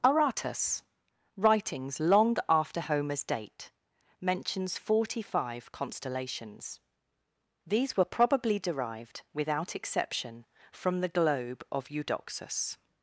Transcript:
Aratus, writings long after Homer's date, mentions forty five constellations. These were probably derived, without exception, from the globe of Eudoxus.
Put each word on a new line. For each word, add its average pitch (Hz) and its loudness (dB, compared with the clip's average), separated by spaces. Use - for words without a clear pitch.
Aratus, 269 2
writings 185 2
long 208 6
after 160 2
Homer's 147 0
date, - -6
mentions 185 -2
forty 220 0
five 123 -4
constellations. 127 -8
These 226 0
were - 4
probably 233 2
derived, 117 -6
without 151 -2
exception, - -6
from 180 -2
the 180 0
globe 139 0
of 135 -4
Eudoxus. - -6